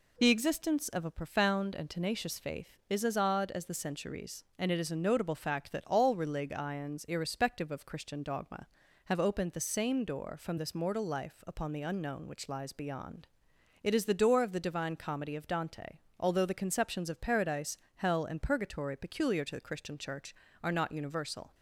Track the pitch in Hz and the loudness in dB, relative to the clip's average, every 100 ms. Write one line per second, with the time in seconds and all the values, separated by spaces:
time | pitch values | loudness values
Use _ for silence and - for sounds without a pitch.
0 | _ - 240 226 285 311 320 294 - 180 | _ 6 8 8 4 2 2 0 2 -2
1 | 165 - 165 - 196 196 196 - 151 - | -4 -6 -2 4 4 4 0 -4 -6 -2
2 | 180 226 170 - - 80 - - _ 202 | -2 -2 -4 -6 -6 -8 -10 -20 _ 0
3 | 226 214 196 196 196 - - 170 151 147 | 2 4 4 4 0 -4 -4 -6 -4 -6
4 | - - - - _ - 180 170 160 160 | -6 -8 -8 -12 _ -4 0 2 2 2
5 | 180 247 175 151 151 143 - - - 202 | 4 4 2 -2 -2 -2 -4 -8 2 6
6 | 262 196 156 143 143 - 143 143 143 147 | 6 4 0 -2 -2 -4 -4 -4 -6 -8
7 | - 170 160 - 240 - 156 143 - 156 | -4 -2 -2 2 2 2 -6 -6 -8 -10
8 | - 147 143 139 - - - _ _ _ | -8 -8 -4 -6 -6 -12 -14 _ _ _
9 | - 180 190 202 180 165 - - 233 262 | -2 2 2 2 -2 -2 -2 0 2 0
10 | 196 139 - - - 165 156 165 170 214 | 0 -4 -6 -8 -4 -2 -2 -2 -2 0
11 | 196 143 - - - - 156 151 147 190 | -2 -2 -4 -12 -12 -6 -4 -2 -2 -2
12 | 147 135 143 147 - 135 135 - 143 135 | -4 -6 -10 -10 -6 -6 -6 -8 -6 -6
13 | - 175 - _ _ _ _ _ 208 220 | -8 -12 -18 _ _ _ _ _ 2 2
14 | 202 190 214 254 233 180 175 170 160 160 | 2 4 6 6 4 0 -2 -2 -2 -4
15 | - 147 147 151 - 170 165 - - - | -4 -4 -4 -8 -2 -2 -2 -8 -14 -14
16 | _ - 180 180 185 190 190 208 226 - | _ 0 2 4 2 0 0 0 0 -2
17 | 170 160 - 233 170 147 151 - _ _ | -4 -4 0 2 2 -2 -4 -8 _ _
18 | 185 165 156 160 - 269 208 - 139 135 | 2 2 0 -2 0 0 0 -4 -6 -6
19 | - - 294 175 143 - - 151 - 147 | -8 0 2 2 0 -6 -8 -10 -10 -10
20 | - 139 - - - - 170 170 160 151 | -8 -8 -10 -20 -20 -6 -2 0 0 -2
21 | 143 160 147 - - _ | -4 -4 -4 -8 -10 _